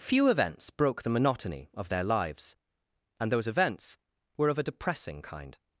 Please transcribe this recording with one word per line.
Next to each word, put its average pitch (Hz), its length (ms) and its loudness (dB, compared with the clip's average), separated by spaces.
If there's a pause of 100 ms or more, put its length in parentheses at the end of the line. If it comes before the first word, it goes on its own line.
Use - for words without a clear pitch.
Few 277 260 4
events 110 440 2
broke 135 320 0
the 117 80 0
monotony 117 640 0
of 98 120 -6
their 92 160 -2
lives, 95 520 -2 (640)
and 113 120 0
those 117 160 0
events 123 500 -2 (380)
were 147 140 2
of 143 80 0
a 151 60 -2
depressing 131 580 -4
kind. 71 340 -12 (240)